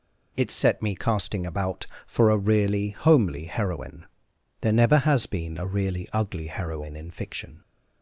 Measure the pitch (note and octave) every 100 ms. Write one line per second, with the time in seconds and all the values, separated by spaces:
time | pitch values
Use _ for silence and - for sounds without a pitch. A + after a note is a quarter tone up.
0 | _ _ _ - B2+ - B2 - G#2+ G2
1 | A#2+ G#2+ - G2 F2 F2+ F#2+ F#2 - -
2 | - - A2 G#2+ G2 G#2+ G2+ G2+ G#2 -
3 | D#3 D3+ F#2+ C#2+ D#2+ - G2+ D2+ - F2
4 | - _ _ _ _ _ A2+ A2 A#2+ D3
5 | D3 C3+ - F2+ E2 D#2+ F#2 G2+ F#2+ F2+
6 | - A2 G#2+ E2 D#2 - E2+ D#2 D2+ D2+
7 | E2+ - G#2 - - D#2+ _ _ _ _